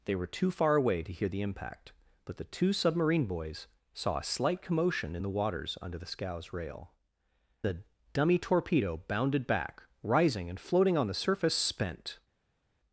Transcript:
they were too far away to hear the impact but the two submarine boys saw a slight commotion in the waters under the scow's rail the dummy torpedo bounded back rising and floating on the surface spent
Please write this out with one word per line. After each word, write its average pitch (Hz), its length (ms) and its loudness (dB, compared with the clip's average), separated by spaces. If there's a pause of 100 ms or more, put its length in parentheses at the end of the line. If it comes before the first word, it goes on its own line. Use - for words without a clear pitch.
they 101 100 0
were 90 120 -2
too - 240 0
far 156 240 4
away 110 280 4
to 90 100 -8
hear 95 160 -2
the 95 120 -2
impact - 500 -6 (340)
but - 120 -8
the - 60 -8
two - 300 2
submarine 165 520 2
boys 80 420 -6 (260)
saw 82 240 -2
a 67 60 -2
slight 165 380 -2
commotion 165 540 0
in 87 80 -2
the 98 80 -2
waters 95 520 -2
under 87 160 -6
the 85 80 -8
scow's 87 480 -8
rail 85 380 -8 (680)
the 92 180 -2 (340)
dummy 170 260 4
torpedo 143 580 2 (100)
bounded 131 400 0
back - 360 -2 (200)
rising 110 460 2
and 87 100 -8
floating 185 380 4
on 127 100 2
the 92 60 -2
surface 180 420 0
spent - 640 -4 (720)